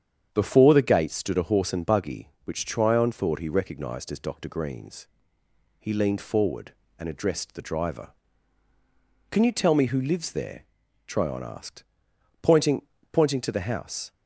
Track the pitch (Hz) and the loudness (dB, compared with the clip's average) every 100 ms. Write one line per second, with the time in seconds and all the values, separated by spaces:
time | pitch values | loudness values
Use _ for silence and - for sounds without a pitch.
0 | _ _ _ - 101 135 131 143 131 98 | _ _ _ -4 4 8 10 8 6 2
1 | 80 - - 90 87 104 92 90 82 107 | 2 -6 -2 -2 2 0 0 -4 0 0
2 | 73 58 - _ - - - - 110 117 | 0 -12 -14 _ -12 -10 -6 0 2 2
3 | 120 - 90 76 80 90 92 - 67 62 | 0 -2 -4 -4 -2 -4 -2 -4 -4 -8
4 | - 73 73 - - 82 76 60 52 - | -10 -8 -8 -8 -8 -6 -6 -8 -14 -20
5 | - _ _ _ _ _ _ _ - 104 | -20 _ _ _ _ _ _ _ -6 0
6 | 104 101 - 107 101 60 - _ _ _ | 0 0 -2 0 0 -2 -14 _ _ _
7 | 82 73 101 85 - - - 80 85 60 | -10 -4 -4 -4 -10 -12 -8 -4 -4 -6
8 | - _ _ _ _ _ _ _ _ _ | -16 _ _ _ _ _ _ _ _ _
9 | _ _ _ 196 240 220 180 151 131 131 | _ _ _ 2 2 2 2 4 2 0
10 | 131 175 165 - 50 - _ _ _ _ | -2 -4 -4 -8 -8 -12 _ _ _ _
11 | - - 80 64 60 52 - - _ _ | -6 -2 -2 -4 -10 -12 -16 -20 _ _
12 | _ _ _ _ - 160 151 139 _ _ | _ _ _ _ 4 4 4 -2 _ _
13 | _ - 147 135 120 101 92 107 - - | _ 2 2 0 -4 -4 -4 -6 -8 -12
14 | - _ | -14 _